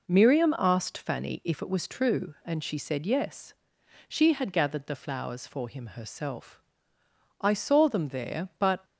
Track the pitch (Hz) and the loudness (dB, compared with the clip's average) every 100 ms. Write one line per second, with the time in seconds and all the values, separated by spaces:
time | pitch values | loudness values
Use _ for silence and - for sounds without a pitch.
0 | - 180 226 302 330 - 190 180 - - | 4 6 6 6 4 2 2 2 -2 -10
1 | - 127 135 131 - 147 185 185 - - | -6 -4 -4 -6 -4 -4 -4 -4 -6 -2
2 | 262 160 160 - - 160 - 151 - 143 | 0 0 -4 -12 -8 -6 -6 -8 -4 -4
3 | 165 277 - - - _ _ _ _ - | -2 -2 -2 -10 -20 _ _ _ _ -20
4 | _ - 320 302 233 175 143 151 - 127 | _ 2 2 4 0 0 0 -2 -6 -8
5 | - 131 127 123 - 143 120 131 120 117 | -6 -6 -6 -8 -10 -8 -8 -8 -10 -12
6 | 110 - 147 120 - - _ _ _ _ | -12 -8 -8 -8 -14 -20 _ _ _ _
7 | _ _ _ _ 202 208 - 285 311 196 | _ _ _ _ 0 0 4 6 6 2
8 | 147 131 120 151 185 _ 190 185 _ | -2 -4 -6 -6 -8 _ 0 0 _